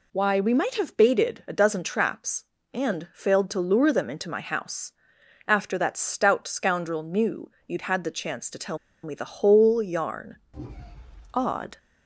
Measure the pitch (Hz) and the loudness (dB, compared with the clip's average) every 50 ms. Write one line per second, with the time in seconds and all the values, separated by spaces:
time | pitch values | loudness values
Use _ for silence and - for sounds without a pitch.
0 | _ _ _ 190 196 196 196 196 196 220 247 269 370 508 - 453 349 - _ - | _ _ _ 0 0 2 2 2 2 2 2 2 0 0 -2 -2 -4 -4 _ 6
1 | 220 240 262 214 160 107 104 - - - 170 - 202 214 208 185 - - - - | 6 6 8 4 2 0 -2 -10 -12 -8 2 4 4 4 4 -2 -6 -4 -2 0
2 | 170 113 - - - - - - _ _ _ _ _ _ - 233 277 240 190 160 | -2 -2 -2 -6 -10 -10 -10 -10 _ _ _ _ _ _ -6 -4 -2 -2 -2 -4
3 | 170 - _ - - 202 196 196 202 190 - 190 180 180 196 233 277 311 247 202 | -6 -12 _ -6 0 2 2 2 2 0 -2 -4 2 2 4 4 4 4 2 2
4 | 151 101 135 156 - 170 139 101 - - 156 - - - - - - - _ _ | -2 -2 -8 -10 -8 -8 -8 -8 -6 -6 -6 -6 -6 -8 -12 -12 -12 -14 _ _
5 | _ _ _ _ _ _ _ _ _ - 214 202 196 - 190 180 180 143 - - | _ _ _ _ _ _ _ _ _ 0 0 0 0 -4 -2 -2 -2 -2 -2 -4
6 | - - - - 214 202 185 - - - - - - 190 180 175 175 165 165 156 | -8 -8 -2 2 4 4 4 2 -2 -10 -10 -2 -2 -2 -2 -2 -4 -4 -6 -6
7 | 156 160 170 208 226 202 - - - - _ _ _ - 170 175 - - 185 185 | -6 -4 0 0 0 0 -2 -6 -12 -16 _ _ _ -8 -8 -8 -2 -2 -4 -2
8 | 170 165 - - - 170 139 120 - - - - - - 165 156 _ _ _ _ | -2 -6 -8 -6 -8 -8 -8 -8 -10 -12 -12 -12 -10 -10 -10 -10 _ _ _ _
9 | - 160 143 - - - - - - 202 208 214 220 220 226 233 214 185 170 170 | -12 -12 -8 -10 -10 -12 -6 2 6 6 8 8 8 6 4 2 -2 -4 -4 -4
10 | 156 123 110 - - - - _ _ _ - - 123 - - - - - - - | -4 -4 -6 -10 -12 -16 -20 _ _ _ -14 -14 -14 -12 -14 -16 -16 -18 -18 -20
11 | - - - - - - - 254 262 185 - - - - - _ _ _ _ _ | -20 -20 -20 -20 -20 -6 -4 -2 -2 -2 -4 -4 -8 -10 -14 _ _ _ _ _
12 | _ | _